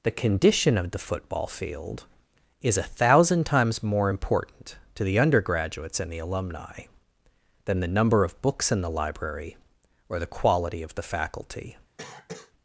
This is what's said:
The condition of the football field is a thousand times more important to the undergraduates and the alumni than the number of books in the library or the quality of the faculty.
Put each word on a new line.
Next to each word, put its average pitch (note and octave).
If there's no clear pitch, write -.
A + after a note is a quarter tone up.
The A2+
condition A#2
of F2+
the -
football -
field D2+
is A2+
a -
thousand E3+
times A#2
more G#2
important -
to -
the G2
undergraduates E2+
and E2
the E2
alumni E2+
than F#2
the F2
number G#2+
of -
books -
in G#2
the E2+
library D2+
or F2
the E2
quality F2
of D#2+
the -
faculty. -